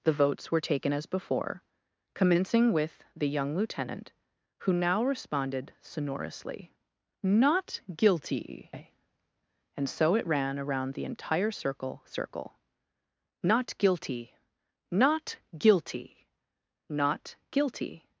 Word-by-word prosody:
The 160 - +5
votes 145 -2 +1
were 165 -1 +3
taken 145 -2 0
as 145 +1 -2
before, 190 +1 -3 0.5
commencing 190 +6 +4
with 155 +1 -2
the 145 - 0
young 140 +1 -1
lieutenant, 210 +5 -4 0.5
who 190 - +4
now 175 +5 +2
responded 140 - -2
sonorously: 145 -3 -7 0.5
"Not 270 - +3
guilty!" 185 -4 +1 1.1
And 140 - -1
so 160 +6 +3
it 225 - +1
ran 140 -4 0
around 135 -1 -2
the - - -4
entire 185 +8 -1
circle 135 -8 -5
circle. - - -7 0.9
"Not 220 +7 +2
guilty!" 165 - 0 0.6
"Not 280 - +3 0.2
guilty!" 190 +2 +3 0.6
Not 145 0 -1 0.2
guilty!" 280 -2 -2
165 Hz, 105 wpm, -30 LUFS, 140-210 Hz, 1.1 s, The